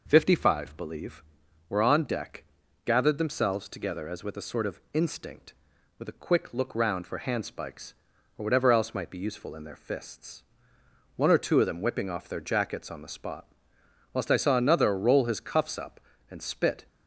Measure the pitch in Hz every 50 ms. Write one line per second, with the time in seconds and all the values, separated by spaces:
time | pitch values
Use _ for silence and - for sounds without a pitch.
0 | _ - - 160 156 - 180 - - 101 80 76 73 - - - 87 78 80 76
1 | 85 117 - - - - _ _ _ _ _ _ _ _ - 104 110 120 143 160
2 | 156 - 104 78 76 - - - - _ _ _ _ _ _ _ _ - 113 123
3 | 123 151 147 139 165 151 - - 120 101 98 101 - - - 107 104 98 85 80
4 | 76 78 90 90 98 101 - 101 - - - 120 107 104 90 - _ _ - 151
5 | 170 151 - - - 80 69 - _ - _ _ _ _ _ _ _ _ _ _
6 | 117 - - _ - - 135 - - - - 120 131 131 - 113 117 110 95 90
7 | 90 - - - - 135 123 113 107 - - - 76 67 - - - - - _
8 | _ _ _ _ _ _ _ - 107 107 123 131 127 127 120 113 110 - - 101
9 | 87 - - 90 92 104 - - - 80 78 78 76 78 71 - _ - 104 -
10 | - - - - - - - - _ _ _ _ _ _ _ _ _ _ _ _
11 | _ _ _ - 139 165 180 - - - 160 139 110 92 82 85 92 117 - -
12 | 101 95 90 87 - - 95 82 80 - 117 107 101 - - 85 - - 85 76
13 | 76 76 - - - 95 78 80 - _ _ _ _ _ _ _ _ _ _ _
14 | _ _ _ 131 117 - 135 120 - 151 131 123 120 135 165 143 131 107 101 95
15 | 98 117 135 143 123 120 110 - _ - - 160 151 - - - 71 - _ -
16 | _ _ _ _ _ _ - 82 - - - _ - 151 - - - _ _ _
17 | _